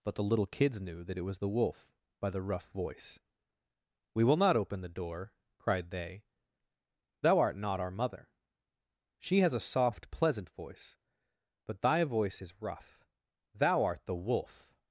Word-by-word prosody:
But 105 - -4
the 105 - -1
little 105 -1 +2
kids 130 -1 +1
knew 85 -2 -9
that 90 +1 -7
it - - -3
was 95 +2 -5
the 100 +1 -2
wolf, 115 +3 -1 0.3
by 100 - -1
the 95 0 -4
rough 95 -2 -5
voice; - - -7 0.9
"We 115 - +3
will 140 +6 +7
not 195 -3 +6
open 100 -2 -1
the 90 - -8
door," 85 +1 -8 0.2
cried 90 -3 -1
they, 90 +3 -7 1.0
"thou - - +6
art - - +3
not 100 -2 -2
our 90 0 -3
mother. 120 +6 -4 0.9
She 190 +2 +2
has 180 -6 +5
a 120 - 0
soft, 120 +3 +1
pleasant 125 - +1
voice, - - -13 0.7
but 110 -3 -8
thy 170 +2 +5
voice 110 - -1
is 95 0 -14
rough; - - -10 0.5
thou - - +4
art - - -2
the 90 - -3
wolf!" 105 +8 -4
100 Hz, 170 wpm, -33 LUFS, 90-120 Hz, 1.0 s, will